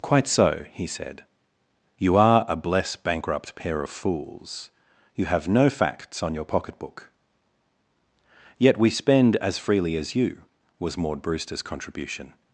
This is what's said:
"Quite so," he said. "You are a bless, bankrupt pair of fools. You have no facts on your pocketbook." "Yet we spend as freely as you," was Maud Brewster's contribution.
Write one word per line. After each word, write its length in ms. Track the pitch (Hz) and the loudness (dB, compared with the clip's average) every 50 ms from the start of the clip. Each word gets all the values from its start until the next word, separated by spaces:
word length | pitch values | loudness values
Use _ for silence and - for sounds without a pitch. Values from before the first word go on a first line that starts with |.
"Quite 260 | - - 147 139 123 | 0 2 2 2 2
so," 380 | - - - 101 80 76 78 73 - | 2 2 4 4 4 2 -2 -10 -14
he 160 | _ - 92 | _ -8 -8
said. 380 | 78 - - - 67 67 - - _ _ _ _ _ _ _ _ _ _ _ _ _ _ | -8 -8 -10 -10 -12 -14 -16 -20 _ _ _ _ _ _ _ _ _ _ _ _ _ _
"You 180 | _ 92 92 87 | _ 2 4 6
are 280 | 101 107 113 113 117 - | 6 6 6 6 4 2
a 80 | - 85 | 0 -6
bless, 400 | 82 80 85 90 95 92 - - | -4 -2 0 0 0 -2 -2 -10
bankrupt 600 | - _ 87 85 80 - - 78 - - - - | -6 _ -4 -4 -4 -4 -4 -6 -6 -6 -12 -18
pair 280 | - - 90 80 76 | -10 -6 -6 -4 -4
of 60 | 71 - | -6 -8
fools. 800 | - - - 98 87 76 69 62 - - 73 - - - - - _ _ _ _ _ _ _ _ _ | -12 -6 -4 -2 -2 -2 -6 -10 -16 -18 -16 -16 -16 -16 -16 -18 _ _ _ _ _ _ _ _ _
You 120 | - 95 | -6 -2
have 220 | - 90 82 76 85 | 0 0 -2 0 0
no 220 | 101 123 139 139 | 2 4 2 2
facts 520 | - - 92 71 64 - - _ - - | 2 0 -2 -2 -2 -8 -18 _ -10 -6
on 120 | 87 82 80 | -6 -6 -6
your 100 | 78 76 | -6 -6
pocketbook." 680 | - - 95 - - - _ - - _ - - _ _ _ _ _ _ _ _ _ _ _ _ _ _ _ _ _ _ _ _ _ _ _ _ _ _ - - - _ _ | -2 -4 -4 -4 -4 -14 _ -16 -14 _ -18 -20 _ _ _ _ _ _ _ _ _ _ _ _ _ _ _ _ _ _ _ _ _ _ _ _ _ _ -20 -20 -20 _ _
"Yet 200 | 123 131 - 104 | 6 6 6 6
we 120 | 113 110 | 4 2
spend 460 | 110 - - - 135 135 127 117 104 | 2 2 2 4 6 6 6 6 4
as 220 | - - 98 92 - | 2 0 -2 -4 -4
freely 380 | - - 104 101 87 82 82 | 0 0 2 2 2 0 -2
as 180 | 80 76 - - | -4 -4 -4 -2
you," 300 | 123 127 98 - - - _ _ _ _ _ _ _ | 0 0 0 -2 -8 -18 _ _ _ _ _ _ _
was 180 | 87 85 - | -8 -6 -4
Maud 260 | 90 85 76 76 71 | -4 -4 -4 -4 -6
Brewster's 400 | - 85 82 80 - - - 67 | -4 -6 -4 -4 -6 -8 -10 -12
contribution. 720 | - - - 69 - - - 76 71 - - - 69 65 _ _ _ _ | -10 -10 -12 -12 -12 -12 -10 -10 -10 -10 -10 -14 -14 -18 _ _ _ _